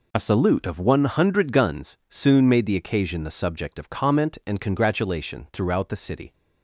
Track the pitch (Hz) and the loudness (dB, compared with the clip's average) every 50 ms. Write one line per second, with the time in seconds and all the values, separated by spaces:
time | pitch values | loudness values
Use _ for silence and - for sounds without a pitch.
0 | _ _ - 107 - - 104 113 160 214 - - - 92 82 87 90 110 135 143 | _ _ -6 -6 0 2 2 4 4 4 4 2 0 -6 -6 0 2 2 4 4
1 | 143 135 - - 175 196 190 208 185 143 113 139 120 90 71 71 69 - - _ | 2 0 2 2 0 2 2 0 -2 2 2 2 2 2 -2 -6 -12 -14 -18 _
2 | _ _ - - - 143 139 135 131 127 123 120 107 104 101 90 - - - 104 | _ _ -12 0 2 4 6 6 6 6 4 4 2 0 -2 -2 -2 -2 -2 -2
3 | 95 80 87 85 78 78 - - 101 90 82 - 85 76 _ - - _ - - | -2 -2 -4 -6 -6 -8 -6 -4 -4 -4 -4 -6 -10 -10 _ -14 -14 _ -6 -2
4 | 135 143 143 147 151 156 - - _ - 104 98 - 107 95 - 113 107 104 - | 0 2 2 2 0 0 -4 -10 _ -6 -6 -4 -2 -4 0 2 0 0 0 -2
5 | 110 92 90 78 71 - - 62 60 _ - - 95 90 87 92 95 _ - 95 | -2 -2 -2 -4 -6 -8 -12 -14 -14 _ -8 -4 -2 -2 -2 -2 -2 _ -6 -8
6 | - - 82 - 80 - _ _ _ _ _ _ | -8 -10 -10 -12 -12 -20 _ _ _ _ _ _